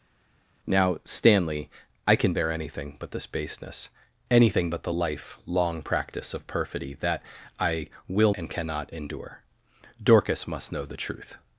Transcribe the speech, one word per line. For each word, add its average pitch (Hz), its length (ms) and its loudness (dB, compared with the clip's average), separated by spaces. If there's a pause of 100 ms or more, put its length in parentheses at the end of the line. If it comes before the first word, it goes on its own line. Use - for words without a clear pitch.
(640)
Now, 92 400 2
Stanley, 82 640 4 (380)
I 107 80 8
can 95 180 2
bear 82 180 0
anything 78 480 -6
but 78 120 -10
this - 160 -6
baseness - 640 -6 (420)
anything 104 400 6
but 85 100 -6
the 87 120 -4
life 82 540 -4
long 85 360 0
practice - 520 -4
of 78 140 -8
perfidy 85 540 -4
that, 85 200 0 (380)
I 82 280 -2 (200)
will 104 260 4
and 80 160 -6
cannot 78 440 -4
endure. 76 460 -10 (640)
Dorcas 104 460 4
must 78 240 -6
know 73 140 -4
the 73 100 -12
truth. - 440 -10 (200)